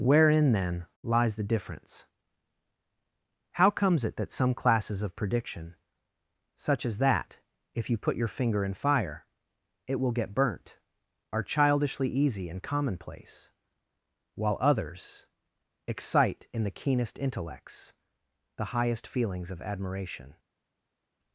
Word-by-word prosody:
Wherein, 150 +1 +7
then, 90 -4 -1 0.2
lies 115 -2 +3
the 105 - -4
difference? 110 -1 -4 1.5
How 185 +3 +7
comes 190 -8 +2
it 110 - -3
that - - -2
some 125 -1 +3
classes 110 -4 +2
of 95 -4 -5
prediction 95 -6 -4 0.8
such 135 -4 0
as 110 -4 0
that 135 +3 +2 0.4
if 115 - -3
you 115 -3 0
put - - 0
your 115 0 0
finger 110 -4 0
in 95 - -3
fire 110 - 0 0.6
it 135 -1 -2
will 125 -2 0
get 110 -3 -3
burnt 130 -7 -1 0.5
are - - -2
childishly 145 -2 +3
easy 120 -10 0
and 95 +3 -9
commonplace, 145 - -5 0.8
while 105 -1 0
others 110 - 0 0.6
excite - - +2
in 115 - -2
the 100 -2 -4
keenest 125 -4 0
intellects 85 - -5 0.6
the - - -5
highest 120 -1 +1
feelings 95 -8 -3
of 90 - -9
admiration? 95 -8 -6
115 Hz, 125 wpm, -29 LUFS, 95-135 Hz, 1.5 s, Wherein